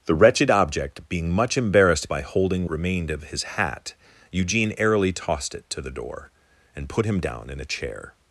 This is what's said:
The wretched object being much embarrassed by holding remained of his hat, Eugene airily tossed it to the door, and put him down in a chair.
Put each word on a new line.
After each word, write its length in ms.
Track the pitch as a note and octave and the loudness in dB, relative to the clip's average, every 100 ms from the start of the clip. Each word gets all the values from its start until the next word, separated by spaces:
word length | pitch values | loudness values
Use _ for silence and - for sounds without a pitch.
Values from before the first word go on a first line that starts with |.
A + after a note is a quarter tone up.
The 100 | - | 2
wretched 340 | D#2+ A2 - C#3 | 6 6 6 4
object 580 | G2+ E2+ D2+ C#2 - - | 4 2 -2 -6 -10 -8
being 200 | F2 E2 | -4 0
much 280 | F2+ A#2 C#3 | 0 0 0
embarrassed 520 | A2+ G2 F#2+ D#2+ - | 4 6 6 4 0
by 140 | C#2+ | -6
holding 440 | C#2+ F#2+ F#2+ F#2 F2 | -2 0 2 0 -2
remained 400 | D#2 F2+ F2+ D#2+ | -4 -2 -2 -4
of 160 | D2+ | -6
his 300 | D2+ D2 - | -8 -10 -8
hat, 400 | - F2 - - - _ _ _ | -4 -4 -4 -14 -20 _ _ _
Eugene 420 | F2+ F2+ A2 G#2+ - | -4 0 0 0 0
airily 360 | A2 G#2+ F#2+ | 2 4 2
tossed 420 | F2 - D2+ - | 0 -4 -4 -4
it 160 | - _ | -12 _
to 100 | - | -10
the 120 | C2 | -8
door, 400 | B1+ A#1 - - _ _ _ _ | -10 -10 -12 -16 _ _ _ _
and 140 | C#2+ C#2+ | -12 -6
put 160 | - | -2
him 160 | A2 G2 | 0 -2
down 280 | D#2 A#1 A#1 | -2 -8 -12
in 120 | C2+ | -12
a 40 | |
chair. 520 | C2+ - B1+ G1+ - _ _ | -10 -8 -8 -10 -16 _ _